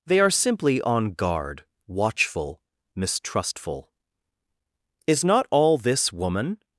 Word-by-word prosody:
They 185 +1 +4
are 195 0 +5
simply 170 - +2
on 115 -3 -1
guard, 80 -6 -5 0.2
watchful, 105 +4 -2 0.3
mistrustful. 95 -6 -4 1.1
Is 155 0 +2
not 220 +8 +3
all 155 +2 +5
this 125 -2 +1
woman?" 95 - -4
125 Hz, 105 wpm, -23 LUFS, -, 1.1 s, are